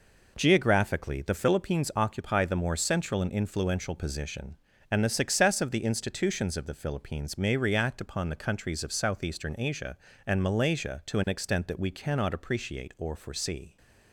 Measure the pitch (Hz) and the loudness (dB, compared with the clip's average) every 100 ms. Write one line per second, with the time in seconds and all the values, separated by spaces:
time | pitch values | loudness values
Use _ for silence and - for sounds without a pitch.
0 | - - - - 147 180 117 101 101 87 | -20 -20 -20 2 6 6 8 6 4 0
1 | - 69 69 95 131 185 - 170 143 - | -2 -4 -2 2 4 4 2 0 0 2
2 | 107 - - 104 92 90 85 82 - 165 | 0 -2 0 2 4 2 2 0 2 0
3 | - 101 90 104 104 101 92 90 - 82 | 2 0 2 0 0 2 2 0 -2 -4
4 | 76 71 71 - 67 71 _ _ _ 104 | -4 -4 -6 -8 -10 -14 _ _ _ 2
5 | 113 - 131 - 190 196 139 117 113 113 | 2 0 0 4 4 4 -2 0 0 -2
6 | - - 185 - 95 82 71 73 80 71 | -4 -2 -2 0 -2 -2 -6 -6 -6 -6
7 | - 76 73 - 101 131 117 107 120 - | -6 -6 -6 0 0 2 2 2 0 -4
8 | - 104 85 76 - 104 95 76 76 - | -8 -4 -4 -2 -4 -4 -4 -6 -4 -2
9 | 110 95 87 78 76 78 131 147 64 - | -2 -2 -4 -4 -8 -4 -4 -4 -10 -12
10 | - - - 95 92 107 143 160 - 69 | -20 -12 -2 2 2 2 2 0 -4 -8
11 | - 107 98 95 - 92 87 82 95 - | -2 0 0 -2 0 0 0 -2 -2 -2
12 | 147 143 98 85 - 120 - 67 64 - | -2 0 0 -2 -4 -4 -4 -8 -10 -6
13 | 82 76 - 71 - 73 - _ _ - | -6 -6 -8 -6 -4 -6 -10 _ _ -20
14 | _ | _